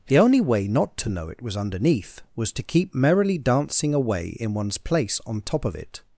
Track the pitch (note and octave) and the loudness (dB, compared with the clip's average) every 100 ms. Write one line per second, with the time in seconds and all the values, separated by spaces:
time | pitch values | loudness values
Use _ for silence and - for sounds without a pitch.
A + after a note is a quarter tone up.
0 | - C#3 A#3 C4 E3 G#2+ G2+ A#2+ G3+ - | 4 6 6 4 4 2 2 0 0 -4
1 | A#2 F2+ D#2+ - A#2 G2+ G2+ F#2 C3+ B2+ | -6 -4 -6 -10 -8 -6 -4 0 2 2
2 | - - - - A2+ - - E3+ F#3 C3+ | -2 -20 -14 -6 -6 -6 0 0 0 0
3 | C#3 F#3+ G3+ F3+ C3 B2+ D3 - D3+ D3 | 2 4 2 0 2 0 0 -2 0 0
4 | B2 F#2+ F2 - A2 G#2+ G2+ - - E3 | 0 -2 -4 -6 -4 -2 -4 -6 -2 0
5 | G#2+ - - A2 - D#3 A2 D#2 D#2 - | 0 -6 -6 -8 -4 -2 -2 -6 -12 -16
6 | _ | _